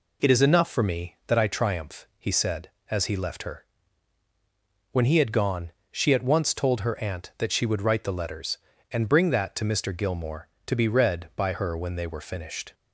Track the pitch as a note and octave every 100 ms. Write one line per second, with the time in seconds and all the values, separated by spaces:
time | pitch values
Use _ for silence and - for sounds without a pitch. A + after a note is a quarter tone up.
0 | _ _ C3+ B2 C#3 F3 E3+ - G#2 E2+
1 | E2+ _ - A#2 A2 - A2 F2 D2+ -
2 | - _ G#2 - F#2+ D#2+ - _ _ G#2+
3 | F#2 G2 F2+ - - D2 _ _ _ _
4 | _ _ _ _ _ _ _ _ _ B2+
5 | A#2+ E3 B2 A2 G2+ F2+ F2 _ _ -
6 | D3+ C3 B2+ D#3 D3+ - C3+ B2 A2 G#2+
7 | G#2+ F2+ - - A2 - A2 G#2+ G#2 A2
8 | - F2+ E2 D#2+ - - _ _ _ A#2
9 | G#2+ D3 F3+ A#2 G2 - G#2+ G#2+ - F2+
10 | G2 F2+ D#2+ D#2 - _ - A#2 A2+ A#2+
11 | A2+ F2 - - F#2+ F2+ F#2 E2 F2+ F2
12 | E2+ D#2 - F2+ E2 - - _ _